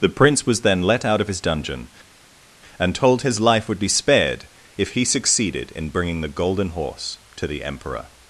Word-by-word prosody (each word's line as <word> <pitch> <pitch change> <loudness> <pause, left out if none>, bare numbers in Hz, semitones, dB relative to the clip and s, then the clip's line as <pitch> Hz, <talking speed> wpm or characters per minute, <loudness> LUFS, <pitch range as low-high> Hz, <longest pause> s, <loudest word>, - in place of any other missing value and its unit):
The - - +4
Prince 140 +1 +4
was 120 -5 +1
then 95 -2 +3
let 110 +7 +2
out 105 0 +2
of 105 - -2
his 100 -3 -4
dungeon, 70 -8 -4 0.9
and 90 0 0
told 125 -2 +3
his 125 -6 0
life 115 -1 +3
would 110 - -4
be 100 - -1
spared - - +3 0.3
if - - -2
he 125 - +1
succeeded 120 - +1
in 80 -1 -8
bringing 85 0 -3
the 75 - -5
golden 95 +6 -2
horse 80 -1 -7 0.2
to - - -5
the 75 -1 -8
Emperor. 70 -3 -9
95 Hz, 195 wpm, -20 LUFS, 80-115 Hz, 0.9 s, The